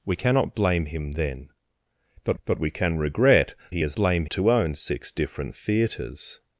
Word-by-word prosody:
We 95 - 0
cannot 125 +6 +1
blame 90 -6 +2
him 75 -1 -6
then. 70 -3 -4 0.7
But - - -1
but - - -1
we 75 0 -1
can 85 0 -1
regret 75 -1 +5 0.2
he 85 -3 -2
is 75 -1 -2
blame 90 -5 +2
to 100 +4 +3
own 110 -11 +2
six 70 - -3
different - - -4
theatres. 110 +1 -3
85 Hz, 165 wpm, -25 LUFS, 75-105 Hz, 0.7 s, regret